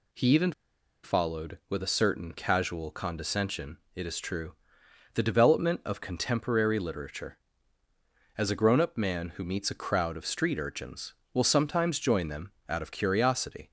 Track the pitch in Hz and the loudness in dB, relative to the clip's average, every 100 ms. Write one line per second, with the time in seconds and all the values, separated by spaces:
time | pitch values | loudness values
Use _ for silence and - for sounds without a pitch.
0 | _ - 123 151 180 - _ _ _ _ | _ 0 4 4 2 -4 _ _ _ _
1 | - 92 82 80 82 - _ 98 95 - | -2 0 0 -4 -8 -12 _ -4 -2 2
2 | 107 - 85 - - 92 90 85 80 - | 2 2 -6 -6 2 2 2 -4 -6 -6
3 | 98 85 82 104 95 - 71 82 _ - | -6 -4 -4 -2 -2 -4 -8 -12 _ -8
4 | 85 - - 85 82 - _ _ _ - | -6 -6 -6 -6 -6 -14 _ _ _ -20
5 | _ - 110 104 120 160 170 - - - | _ -2 2 6 8 6 2 -2 -6 -6
6 | - 87 - 117 - 113 110 110 85 76 | -6 -6 0 -2 2 2 2 0 -2 -6
7 | 71 - 67 - _ _ _ _ _ _ | -10 -10 -12 -14 _ _ _ _ _ _
8 | _ _ _ - 101 95 110 127 170 - | _ _ _ -4 -2 4 6 6 2 0
9 | 98 87 85 - 87 98 - - - 98 | -2 -2 -4 -6 -4 -4 -4 -6 0 0
10 | 82 80 - - 170 107 71 - 65 - | 0 -4 -6 -2 -2 -2 -4 -8 -10 -10
11 | - _ _ 127 123 147 147 175 170 160 | -14 _ _ 0 2 2 2 0 0 0
12 | - 104 82 76 92 _ - 82 78 - | 2 2 0 -6 -10 _ -6 -6 -6 -2
13 | 98 98 127 127 - - - | 0 2 2 0 -6 -12 -16